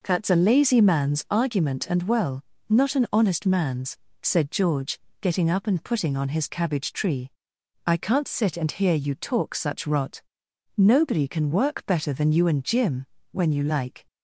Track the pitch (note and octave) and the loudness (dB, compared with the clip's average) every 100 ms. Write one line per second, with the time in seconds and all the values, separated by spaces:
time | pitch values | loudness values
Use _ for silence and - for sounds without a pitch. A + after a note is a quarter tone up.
0 | - F3+ - E3+ F#3 C4+ C#4+ B3 G#3 D#3 | -2 -2 2 2 4 4 4 4 4 4
1 | C#3 D3 - G#3 B3+ G3+ D3+ C3 - F3 | 0 -2 -2 -2 0 0 0 -2 -2 -2
2 | F3+ A#3 D#3 C3 _ - _ A3 C4+ C#4 | 0 0 0 -4 _ -20 _ 2 2 0
3 | A3+ G#3+ G#3+ F3 F#3+ F#3 D3 B2+ B2+ - | 0 2 2 2 0 0 0 -4 -8 -12
4 | - - - F3 D3 - D3+ C#3 C3+ - | -20 -10 -2 0 0 0 0 0 -4 -10
5 | - _ F3+ F3+ E3 F#3 - F3+ - A#3+ | -14 _ -2 0 0 0 0 -4 -2 -2
6 | D3+ C3+ C#3 D#3 - - E3+ D3 - - | -2 -2 -2 -2 -4 -4 -2 -2 -4 -4
7 | G3 C3 B2+ _ _ _ _ _ - E3+ | -2 -2 -6 _ _ _ _ _ -2 -2
8 | - C4 C#4+ - G3 E3+ D#3 - F#3+ D#3+ | 2 0 0 -2 -2 -2 -6 0 0 2
9 | C#3+ C3+ - A#3 D#3 - D3+ C#3+ D3+ D3 | -2 -6 -2 -2 -2 -4 -6 -4 -2 -2
10 | C3+ - _ _ _ _ _ - G3 C4+ | -2 -10 _ _ _ _ _ 2 4 4
11 | D#4+ F3+ C#3 D#3+ D3+ E3 C#4 - - E3+ | 2 0 0 -2 0 0 -2 -4 -2 -2
12 | - C#3 D3+ D#3 F3 C#3+ - A#3+ A3 B2+ | 0 0 2 2 2 0 0 0 0 -2
13 | C3+ - _ F#3+ E3 C#3+ D3 D3 B2+ - | -8 -20 _ -2 0 0 0 -2 -4 -12
14 | _ _ | _ _